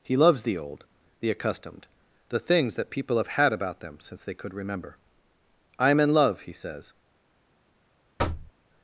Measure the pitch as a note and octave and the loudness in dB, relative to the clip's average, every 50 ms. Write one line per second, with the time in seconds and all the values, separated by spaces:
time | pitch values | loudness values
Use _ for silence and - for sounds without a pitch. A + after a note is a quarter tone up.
0 | _ - C3 C3 D3+ E3+ D3+ A#2+ - B2 G2 E2+ D2 C#2+ C#2+ - - _ _ _ | _ 0 4 6 6 6 6 4 0 -2 -2 -2 -4 -8 -12 -14 -18 _ _ _
1 | _ _ _ _ - A2+ G#2 - - A2+ G2 - - E2+ E2+ - - _ _ _ | _ _ _ _ -2 -2 -2 0 -2 -4 -4 -4 -10 -16 -16 -16 -20 _ _ _
2 | _ _ _ _ _ _ - A#2 - - C3 C3+ C3+ A#2 - - G#2 - - C#3 | _ _ _ _ _ _ -4 -4 2 2 2 4 4 0 -2 -6 -6 -4 -6 -8
3 | C3+ - B2 A2+ G#2 - - - D3 C3+ A2 F2+ G2 F#2 F2+ _ - D#2+ D2 D2+ | -4 0 0 0 0 -2 0 2 2 2 2 -2 -4 -6 -6 _ -14 -16 -14 -16
4 | - - - - - G2+ F2+ - - G2+ F#2 G2+ G2 G2 G2+ F#2 E2 - - _ | -16 -18 -18 -12 -10 -12 -10 -10 -10 -10 -10 -8 -6 -6 -6 -6 -8 -12 -18 _
5 | _ _ _ _ _ _ _ _ _ _ _ _ _ _ _ - B2 C3+ C#3+ D3 | _ _ _ _ _ _ _ _ _ _ _ _ _ _ _ 2 4 4 4 4
6 | D3 D3 D3+ D#3 C#3+ A#2 F#2+ - - F2+ E2 - - F2 D2+ C#2+ - - _ _ | 4 4 4 4 4 4 2 -2 -10 -16 -14 -12 -10 -10 -10 -12 -14 -18 _ _
7 | _ _ _ _ _ _ _ _ _ _ _ _ _ _ _ _ _ _ _ _ | _ _ _ _ _ _ _ _ _ _ _ _ _ _ _ _ _ _ _ _
8 | _ _ _ _ - - - - - - _ _ _ _ _ _ | _ _ _ _ -4 -4 -4 -8 -12 -18 _ _ _ _ _ _